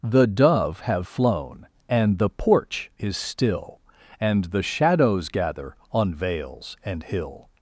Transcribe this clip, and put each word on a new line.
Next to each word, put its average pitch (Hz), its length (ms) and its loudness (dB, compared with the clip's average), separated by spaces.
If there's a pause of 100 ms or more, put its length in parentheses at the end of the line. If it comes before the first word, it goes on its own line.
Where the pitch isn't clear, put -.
The 127 220 6
dove 104 560 2
have 92 260 -2
flown 87 600 -2 (220)
and 107 300 2
the 101 120 2
porch - 680 0
is 101 180 -6
still, - 640 -4 (400)
And 104 260 0
the 95 160 -2
shadows 131 680 2
gather 80 480 -4 (160)
on 104 220 0
vales 76 720 -6
and 90 200 -8
hill. - 440 -8 (140)